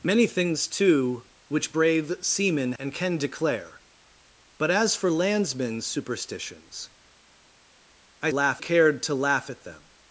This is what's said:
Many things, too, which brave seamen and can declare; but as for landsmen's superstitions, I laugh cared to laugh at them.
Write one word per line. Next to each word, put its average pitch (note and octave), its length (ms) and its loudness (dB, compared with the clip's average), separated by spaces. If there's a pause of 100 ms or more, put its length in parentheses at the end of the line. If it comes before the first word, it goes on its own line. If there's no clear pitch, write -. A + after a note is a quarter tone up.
Many A3 220 4
things, F3 420 -2
too, C3+ 560 2 (240)
which - 260 -2
brave D#3+ 500 2
seamen D3 580 0
and C3+ 140 -6
can F3+ 240 -2
declare; C3+ 640 -4 (800)
but D#3 120 0
as G#3 240 2
for F#3 160 0
landsmen's D3+ 760 0
superstitions, - 1040 -8 (1300)
I D#3 100 0
laugh C#3 340 0
cared D#3+ 460 4
to D3+ 100 -2
laugh C3+ 340 0
at - 160 -14
them. D#2+ 200 -16 (260)